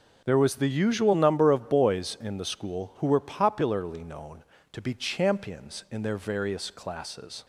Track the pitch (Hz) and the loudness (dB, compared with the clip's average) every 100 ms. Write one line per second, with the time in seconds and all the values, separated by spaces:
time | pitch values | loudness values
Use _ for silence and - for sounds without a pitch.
0 | _ _ - 135 135 - 139 135 208 220 | _ _ 2 4 4 2 -2 2 0 4
1 | 214 180 151 151 156 135 110 143 120 92 | 4 6 4 6 4 4 2 4 4 2
2 | 90 - 107 98 92 - 98 90 95 - | -4 -8 -6 -6 -6 -8 -6 -6 -8 -4
3 | 143 139 - - 208 208 143 101 90 82 | 2 2 0 0 0 2 -2 -2 -4 -10
4 | 85 76 76 76 _ _ _ - 107 120 | -12 -14 -14 -18 _ _ _ -10 -8 -6
5 | - - 190 202 196 90 131 - - 110 | -8 0 0 0 -6 -14 -14 -16 -10 -6
6 | 107 104 101 101 101 95 - - - 82 | -4 -4 -4 -2 -2 -4 -8 -12 -12 -10
7 | - - - - | -12 -14 -14 -16